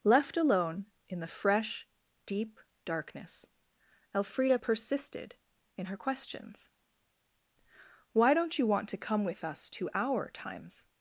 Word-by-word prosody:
Left 255 +7 +6
alone 200 - +3 0.2
in 185 -2 -6
the 165 - -6
fresh, 205 +5 +1 0.4
deep 215 +2 -3 0.3
darkness, - - -5 0.7
Elfrida 260 +6 +3
persisted 245 - -1 0.4
in 185 - -6
her 195 +1 -7
questions. 270 +3 -5 1.4
"Why 235 +5 +8
don't 335 0 +1
you 265 - +4
want 210 0 +2
to 195 - -3
come 210 +1 0
with 175 -2 -4
us 160 -2 -2
to - - -3
our - - 0
times?" - - -9
215 Hz, 125 wpm, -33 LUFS, 195-265 Hz, 1.4 s, Why